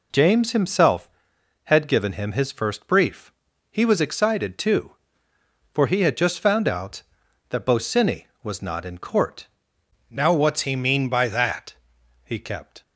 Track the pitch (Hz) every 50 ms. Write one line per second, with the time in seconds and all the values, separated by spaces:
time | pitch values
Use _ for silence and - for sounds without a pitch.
0 | _ _ - 139 147 175 214 240 233 233 - 226 190 - - - 170 135 92 85
1 | - _ _ _ _ _ _ _ _ _ _ _ _ - 151 160 151 139 135 113
2 | 95 101 92 - 104 104 95 131 139 - - - 113 107 104 - _ _ 185 196
3 | 170 107 - - - - _ _ _ _ _ _ _ _ _ 214 233 226 214 165
4 | 156 131 - - 208 220 220 196 110 95 90 - - 214 214 - - - _ _
5 | _ _ _ _ _ _ _ _ _ _ _ _ _ _ _ - 143 - 185 208
6 | 190 156 - - 175 175 - - - 202 202 220 208 135 92 87 92 98 - -
7 | _ _ _ _ _ _ _ _ _ _ - 117 - - 123 113 - - - 240
8 | 233 147 92 76 - _ _ _ - 107 98 - 101 90 82 85 87 90 87 85
9 | - - - 220 147 - _ - - _ _ _ _ _ _ _ _ _ _ _
10 | _ _ 117 131 143 165 175 147 147 151 147 - - 139 135 131 127 127 139 139
11 | 135 123 123 123 127 117 98 117 123 110 - - _ - - _ _ _ _ _
12 | _ _ _ _ _ _ 120 104 - - 104 82 78 _ _ - _ _ _